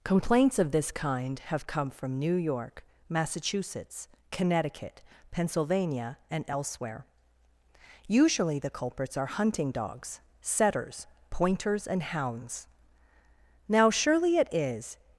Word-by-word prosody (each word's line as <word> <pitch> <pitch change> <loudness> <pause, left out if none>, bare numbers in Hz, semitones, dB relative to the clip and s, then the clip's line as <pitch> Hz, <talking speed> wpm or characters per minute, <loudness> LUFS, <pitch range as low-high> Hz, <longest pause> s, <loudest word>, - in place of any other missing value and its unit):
Complaints 240 +7 +5
of 180 -8 +2
this 155 -2 +1
kind 130 -2 -3
have 155 -5 -4
come 145 -4 -2
from 130 0 -6
New 165 +5 +1
York, 135 -7 -3 0.2
Massachusetts, 170 +4 -3 0.2
Connecticut, 170 -5 -1 0.3
Pennsylvania 165 -6 -1
and 160 -2 -3
elsewhere. 140 -5 -6 1.0
Usually 215 - +4
the 140 - -4
culprits 130 +2 -6
are 135 - 0
hunting 190 -5 0
dogs, 110 -6 -7 0.2
setters, - - +1 0.2
pointers 195 +3 0
and 185 - -1
hounds. 125 -7 -5 1.0
Now, 220 +1 +8
surely 330 +8 +4
it 295 - +5
is 125 -8 -3
160 Hz, 110 wpm, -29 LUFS, 135-195 Hz, 1.0 s, Now